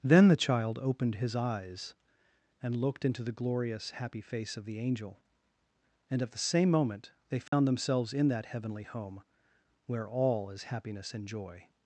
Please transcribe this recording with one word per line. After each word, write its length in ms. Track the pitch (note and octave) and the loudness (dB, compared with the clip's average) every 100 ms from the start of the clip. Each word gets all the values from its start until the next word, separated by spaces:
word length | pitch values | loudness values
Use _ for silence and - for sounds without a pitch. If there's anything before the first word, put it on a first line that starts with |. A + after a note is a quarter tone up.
Then 260 | C3 E3 G3+ | 8 10 10
the 80 | D3+ | 8
child 420 | - A#2+ A2+ A2+ | 4 2 0 -2
opened 340 | C3 B2+ B2 | -2 0 -2
his 200 | G2+ A#2+ | 0 -2
eyes 580 | A#2+ A#2+ G#2+ F#2+ F#2 - - _ _ _ _ _ _ | -2 -2 -4 -6 -12 -14 -18 _ _ _ _ _ _
and 140 | B2 | -4
looked 300 | A#2+ C3+ C3+ | -2 -2 0
into 180 | C3+ B2 | -2 -2
the 80 | A#2 | -6
glorious 600 | A2 B2 B2 A#2+ A2 - | -4 -4 -2 -4 -6 -10
happy 300 | - B2 A2 | -10 -8 -10
face 360 | - A#2 A2 - | -8 -8 -8 -10
of 80 | |
the 140 | G#2+ G#2+ | -10 -6
angel, 420 | B2 A#2 G#2 F#2+ _ _ _ _ _ _ _ _ _ | -2 -2 -6 -14 _ _ _ _ _ _ _ _ _
and 140 | C3 | -4
at 80 | A#2+ | -4
the 80 | - | -6
same 320 | - E3+ F#3 | 0 2 4
moment 400 | D#3+ C3 G2+ - _ _ | 4 2 -2 -12 _ _
they 100 | C3 | -6
found 280 | - C#3+ C3+ | 0 2 4
themselves 460 | B2+ - B2+ A2+ | 2 0 0 0
in 140 | C3+ D3 | 0 2
that 200 | A#2 - | 0 -4
heavenly 360 | A#2+ A2 G#2 | -8 -6 -8
home 380 | G2+ A#2+ G2 G2 _ _ _ _ _ _ | -8 -10 -10 -12 _ _ _ _ _ _
where 240 | - A#2+ G#2+ | -6 -6 -4
all 400 | B2 C3 A2 G2 | 2 2 2 -4
is 140 | G2 | -10
happiness 500 | - A#2 A2 G2+ - | -8 -8 -6 -10 -8
and 140 | A2+ G2+ | -10 -8
joy. 400 | G#2+ F#2+ F2 - _ | -8 -10 -14 -20 _